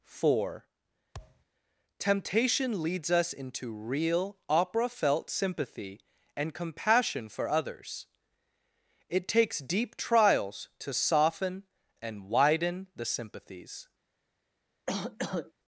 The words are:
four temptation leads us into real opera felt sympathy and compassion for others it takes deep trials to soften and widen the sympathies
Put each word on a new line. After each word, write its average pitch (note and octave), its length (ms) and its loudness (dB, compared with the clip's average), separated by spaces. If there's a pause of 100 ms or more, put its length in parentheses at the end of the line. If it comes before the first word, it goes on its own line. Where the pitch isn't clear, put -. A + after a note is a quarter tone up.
four G#2 640 0 (1300)
temptation G#3+ 840 0
leads E3+ 280 -2
us E3+ 220 2
into B2+ 400 -8
real E3 640 0 (120)
opera F#3+ 400 2
felt D3+ 420 0
sympathy B2+ 720 -4 (360)
and D3+ 180 -4
compassion E3+ 760 0
for A2+ 200 -4
others A#2+ 580 -4 (1000)
it F3+ 180 -2
takes - 320 2
deep F3+ 380 -2
trials E3 800 2
to C#3 140 -6
soften F3+ 720 0 (360)
and G#2 280 -8
widen D#3+ 640 2
the A#2 120 -6
sympathies - 840 -10 (1800)